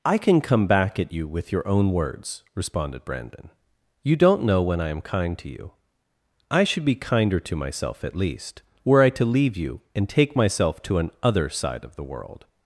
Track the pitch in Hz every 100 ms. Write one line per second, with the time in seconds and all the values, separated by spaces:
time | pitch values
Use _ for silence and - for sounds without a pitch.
0 | 147 214 - 170 - 113 95 98 95 -
1 | 87 82 78 82 - 92 95 101 98 90
2 | 71 - - - _ - - 85 73 64
3 | - 65 58 - - _ _ _ _ _
4 | 139 156 180 196 113 95 90 85 80 76
5 | - 98 87 85 71 64 - _ _ _
6 | _ _ _ _ _ 165 202 - 147 123
7 | - 117 107 92 - 80 69 - 64 57
8 | 65 85 95 64 - - _ _ - 135
9 | 131 131 120 127 139 92 71 60 _ -
10 | 98 - 147 127 107 - 85 - - 92
11 | 82 _ 123 104 69 - 69 60 64 -
12 | 69 65 50 - _ _